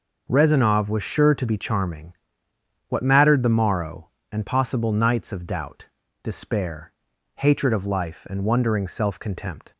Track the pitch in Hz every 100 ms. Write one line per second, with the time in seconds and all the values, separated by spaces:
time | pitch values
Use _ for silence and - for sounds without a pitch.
0 | _ _ - 127 156 147 117 107 104 107
1 | - - 151 147 120 107 - 104 92 78
2 | 80 - _ _ _ _ _ _ _ 123
3 | 131 139 147 143 120 113 110 92 80 82
4 | - _ _ 107 104 131 127 127 113 107
5 | 117 120 - 92 87 87 73 - - _
6 | _ _ - - - 107 87 78 78 _
7 | _ _ _ - 143 143 135 110 98 98
8 | 87 - - 98 101 120 117 107 92 -
9 | 104 - 104 92 95 78 -